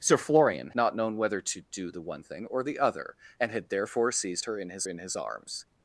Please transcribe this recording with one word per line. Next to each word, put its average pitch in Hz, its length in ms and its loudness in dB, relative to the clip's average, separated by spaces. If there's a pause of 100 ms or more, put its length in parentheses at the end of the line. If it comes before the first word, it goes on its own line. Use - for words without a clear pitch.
Sir 147 140 6
Florian 107 580 4
not 117 200 4
known 110 220 -2
whether 104 240 0
to - 200 -6 (100)
do 90 200 -6
the 85 100 -10
one 78 220 -8
thing 87 240 -12
or 127 160 -2
the 143 160 -4
other, 117 360 0 (220)
and 117 140 0
had 107 180 -4
therefore 117 440 2
seized 90 320 -4
her 110 120 -4
in 92 140 -8
his 95 160 -6
in 90 140 -6
his 92 160 -8
arms. 57 520 -8 (180)